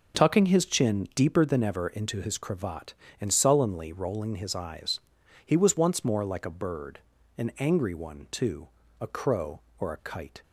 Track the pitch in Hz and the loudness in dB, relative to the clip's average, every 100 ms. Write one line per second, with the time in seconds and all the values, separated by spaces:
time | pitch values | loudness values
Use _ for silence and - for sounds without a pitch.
0 | _ - 160 214 190 185 - - 123 101 | _ 4 6 6 6 4 2 2 2 2
1 | - - 147 165 151 131 110 90 87 - | -2 2 4 4 4 2 2 -2 -4 -4
2 | 107 98 107 - - 92 98 80 - - | -6 -6 -6 -8 -8 -6 -6 -8 -14 -20
3 | - _ 104 - 135 147 117 87 80 87 | -20 _ -2 2 4 4 2 -2 -8 -8
4 | 92 107 107 101 98 92 85 78 - - | -6 -4 -6 -6 -6 -6 -8 -10 -6 -8
5 | _ _ _ - - 160 196 - 170 180 | _ _ _ -20 0 4 4 4 0 0
6 | - 104 104 90 95 87 92 82 71 - | 0 0 -2 -4 -8 -6 -6 -6 -10 -16
7 | _ _ _ - 117 - 139 175 110 82 | _ _ _ -8 -8 -2 0 2 0 -4
8 | 80 71 71 - 120 76 76 _ _ _ | -10 -12 -12 -4 -2 -4 -14 _ _ _
9 | 117 - - 107 76 73 _ _ 90 76 | -10 -4 -2 0 -4 -10 _ _ -6 -6
10 | - 95 71 - _ | -10 -12 -12 -18 _